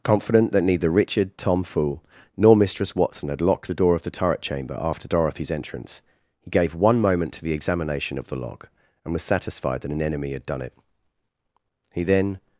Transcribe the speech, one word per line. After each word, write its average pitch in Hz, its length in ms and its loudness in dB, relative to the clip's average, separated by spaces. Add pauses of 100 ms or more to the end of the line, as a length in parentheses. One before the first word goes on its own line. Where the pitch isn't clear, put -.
Confident 110 480 4
that 98 120 2
neither 87 260 2
Richard, 95 480 0
Tom 92 260 0
Fool, 76 400 -4 (320)
nor 110 200 10
mistress 101 400 0
Watson - 340 -2
had 71 120 -4
locked - 280 0
the 90 80 -6
door 87 200 4
of 82 80 -4
the 87 80 -6
turret 87 320 -2
chamber 69 380 -6
after - 280 -6
Dorothy's 78 440 0
entrance, - 500 -8 (400)
he - 100 -16
gave 85 240 0
one 110 260 4
moment 87 320 0
to - 100 -14
the 80 100 -2
examination 76 640 -4
of 62 80 -12
the - 80 -8
lock, 60 340 -10 (340)
and 78 100 -6
was 82 100 -2
satisfied 69 580 -2
that 71 100 -8
an 76 100 -4
enemy 73 320 -4
had 65 140 -10
done 67 160 -6
it. 62 120 -12 (1200)
He 87 100 -4
then 95 360 2 (200)